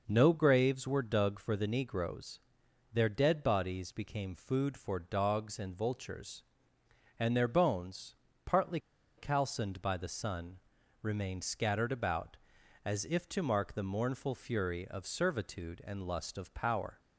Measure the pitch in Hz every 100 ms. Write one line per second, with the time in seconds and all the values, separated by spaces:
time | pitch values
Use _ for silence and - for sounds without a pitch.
0 | - 107 147 160 151 131 131 131 127 139
1 | 117 107 101 104 - 101 104 123 127 90
2 | 87 - - - _ _ _ _ _ 113
3 | 113 101 139 160 135 101 92 92 90 -
4 | 104 107 95 87 - 131 139 131 - 92
5 | 87 101 101 107 107 - 95 92 113 127
6 | - 90 - - _ _ _ _ _ _
7 | _ _ 117 120 120 147 170 95 90 -
8 | - _ _ _ - 185 - 165 _ _
9 | _ _ - 143 139 - 101 90 98 92
10 | 87 - 110 87 87 92 _ _ _ _
11 | 110 104 95 92 - - 110 104 117 131
12 | 104 85 - - _ - - - - 104
13 | - 170 - - 151 104 101 - 98 101
14 | 123 131 139 123 - 113 92 87 92 95
15 | - - 180 135 95 - 85 87 - 101
16 | 90 85 - - 90 - 117 110 95 -
17 | _